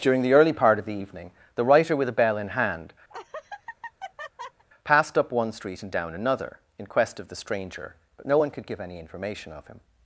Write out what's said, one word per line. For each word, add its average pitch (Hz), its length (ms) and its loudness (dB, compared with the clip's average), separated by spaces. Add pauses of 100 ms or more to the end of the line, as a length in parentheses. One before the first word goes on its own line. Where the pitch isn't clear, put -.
During 131 220 4
the 127 100 4
early 156 180 8
part 110 280 4
of 110 60 -10
the 104 140 -6
evening, 95 340 -12 (240)
the 120 100 0
writer, 160 280 6
with 139 140 0
a 120 60 -6
bell 110 240 2
in 104 100 -6
hand, 95 460 -4 (1900)
passed 151 320 2
up 147 160 0
one 117 180 0
street 98 320 -10
and 98 80 -12
down 85 240 -4
another, 104 440 -4 (200)
in 101 80 -12
quest - 320 0
of 92 100 -14
the 107 80 -14
stranger, - 600 -10 (220)
but - 80 -16
no 143 120 2
one 151 140 2
could 123 160 -14
give 107 140 -10
any 90 180 -10
information 92 540 -10
of 76 160 -16
him. - 120 -20 (260)